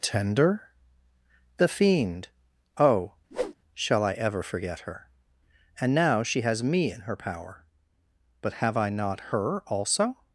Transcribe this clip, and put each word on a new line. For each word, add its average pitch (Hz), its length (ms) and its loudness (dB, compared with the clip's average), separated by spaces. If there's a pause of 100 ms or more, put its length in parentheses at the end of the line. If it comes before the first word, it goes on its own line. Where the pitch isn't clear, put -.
Tender? 113 680 2 (880)
the 180 100 4
fiend! 127 640 2 (500)
Oh, 117 340 4 (600)
shall 107 300 2
I 98 80 2
ever 101 280 -2
forget 87 400 -6
her? - 300 -14 (720)
"And 131 120 2
now 143 300 4
she 120 200 -2
has 113 200 0
me 151 300 0
in 117 80 -12
her 107 160 -6
power! 87 500 -10 (760)
But - 140 -4
have 113 220 0
I 107 120 2
not 101 460 -4
her 127 300 -2
also? 202 560 -2 (160)